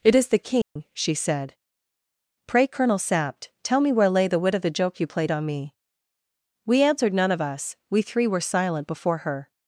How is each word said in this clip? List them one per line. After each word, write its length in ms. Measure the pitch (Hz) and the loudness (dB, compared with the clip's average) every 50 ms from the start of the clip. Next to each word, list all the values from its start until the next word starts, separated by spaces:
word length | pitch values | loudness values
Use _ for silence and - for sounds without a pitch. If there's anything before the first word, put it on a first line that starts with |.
| _ | _
"It 120 | 220 233 | 6 4
is 140 | 262 247 - | 4 4 4
the 100 | - 202 | 0 0
King!" 460 | _ - 254 247 220 _ _ 151 - _ _ | _ -2 -2 -2 -2 _ _ -18 -18 _ _
she 200 | - - - 156 | -6 -4 -4 -4
said. 400 | - - - 151 143 139 135 _ _ _ _ _ _ _ _ _ _ _ _ _ _ _ _ _ _ _ | -4 -2 -4 -4 -4 -6 -10 _ _ _ _ _ _ _ _ _ _ _ _ _ _ _ _ _ _ _
"Pray, 180 | - - 240 269 | 0 2 2 2
Colonel 320 | 269 - - 254 240 208 | 2 0 0 2 2 2
Sapt, 540 | 185 - - 190 165 151 139 - _ - - _ _ | 0 0 -2 0 0 0 -4 -6 _ -20 -20 _ _
tell 200 | _ - 247 269 | _ 0 0 2
me 100 | 285 285 | 2 2
where 180 | 254 220 208 190 | 4 4 4 4
lay 180 | 185 185 190 | 4 2 2
the 120 | 185 180 165 | 2 0 0
wit 160 | 180 190 185 | 0 0 0
of 80 | 196 | 0
the 80 | 180 170 | -2 -2
joke 280 | 151 - 185 180 _ - | -2 0 -2 -2 _ -4
you 60 | 170 | -6
played 260 | 147 - 170 160 156 | -4 -2 -4 -2 -2
on 140 | 160 151 151 | -2 -4 -4
me?" 300 | 151 147 143 139 147 _ _ _ _ _ _ _ _ _ _ _ _ _ _ _ _ _ _ _ | -4 -6 -6 -8 -10 _ _ _ _ _ _ _ _ _ _ _ _ _ _ _ _ _ _ _
We 180 | 214 240 262 | 0 2 4
answered 300 | 277 294 302 294 247 208 | 4 4 2 0 0 0
none 200 | 190 190 185 190 | 2 0 0 0
of 80 | 185 165 | 0 -2
us; 340 | 156 143 139 143 - - - _ _ _ | -2 -6 -6 -10 -12 -14 -14 _ _ _
we 100 | 196 214 | -2 -2
three 260 | 208 - - 240 240 | -2 0 -2 0 0
were 280 | 226 190 175 - - - | 0 0 -2 -4 -2 -2
silent 320 | 185 185 180 165 151 147 | -2 -2 -2 -4 -4 -6
before 320 | - 160 - - 175 165 156 | -6 -10 -4 -2 -4 -4 -2
her. 320 | - 160 139 135 139 _ _ _ _ | -4 -6 -6 -6 -10 _ _ _ _